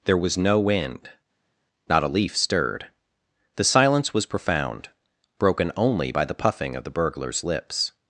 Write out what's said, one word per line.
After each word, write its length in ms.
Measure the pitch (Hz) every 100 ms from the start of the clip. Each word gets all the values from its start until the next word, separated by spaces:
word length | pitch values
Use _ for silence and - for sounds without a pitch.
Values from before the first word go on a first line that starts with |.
There 120 | - 92
was 180 | 90
no 240 | 92 95 104
wind. 500 | 101 101 69 60 - _ _ _ _ _ _ _ -
Not 140 | 80
a 40 | 73
leaf 260 | 90 101
stirred. 520 | - - 95 64 50 - _ _ _ _ _ _ -
The 80 |
silence 500 | 98 131 139 143 147
was 100 | 107 -
profound 640 | 104 - 80 67 55 - _ _ _ _ _
broken 340 | 98 90 85
only 380 | - 123 104 65
by 140 | 69
the 100 | 78
puffing 400 | - - - 69
of 120 | 64
the 60 | 67
burglar's 540 | 71 82 71 65 -
lips. 480 | 85 76 _ - - _